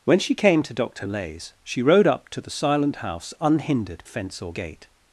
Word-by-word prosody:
When 175 - +6
she 240 +9 0
came 195 - +5
to - - -11
Doctor 120 -5 -5
Lay's, 95 -5 -8
she 125 - -4
rode 190 +9 +7
up - - +1
to - - -9
the - - -17
silent 145 -1 0
house 85 -1 -9
unhindered 140 - 0
fence 95 +2 -9
or 85 -2 -9
gate. 85 - -11
130 Hz, 200 wpm, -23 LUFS, 95-155 Hz, -, rode